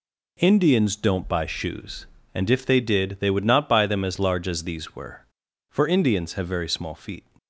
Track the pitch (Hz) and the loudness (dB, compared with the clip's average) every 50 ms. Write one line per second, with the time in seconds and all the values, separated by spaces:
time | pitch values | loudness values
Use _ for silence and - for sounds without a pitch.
0 | _ _ _ _ _ _ _ - 170 180 208 208 180 156 127 113 107 104 - - | _ _ _ _ _ _ _ 0 4 4 4 6 6 4 4 4 2 0 -2 0
1 | - 107 95 92 - - 87 82 80 80 - - - 90 - - - - - - | 0 2 2 2 -2 -2 -2 -2 -2 -4 -6 -6 -6 -6 -6 -8 -12 -12 -14 -14
2 | - - - - _ _ _ 92 95 98 127 127 - - 131 131 120 110 107 95 | -16 -18 -20 -20 _ _ _ -4 0 0 0 0 2 2 0 2 2 2 0 0
3 | 95 98 98 - 101 101 98 98 98 110 123 139 143 - 120 110 104 101 104 98 | 0 -2 -4 -2 -2 0 0 2 2 2 2 2 2 2 2 2 2 2 0 -2
4 | 95 95 90 - 98 95 92 90 85 92 87 82 82 87 85 80 78 - _ - | -2 -4 -2 0 0 0 0 0 -2 -4 -6 -4 -4 -6 -8 -8 -10 -12 _ -14
5 | 69 58 - - _ _ _ _ _ _ _ _ _ _ _ - 147 143 180 196 | -14 -14 -16 -20 _ _ _ _ _ _ _ _ _ _ _ -2 0 2 2 2
6 | 175 131 107 90 85 85 - 101 90 85 92 87 85 82 - - 87 80 78 - | 2 2 2 0 -2 -4 -6 -6 -4 -4 -4 -4 -4 -4 -6 -6 -6 -10 -10 -12
7 | - - 92 80 _ _ _ _ _ | -12 -12 -12 -12 _ _ _ _ _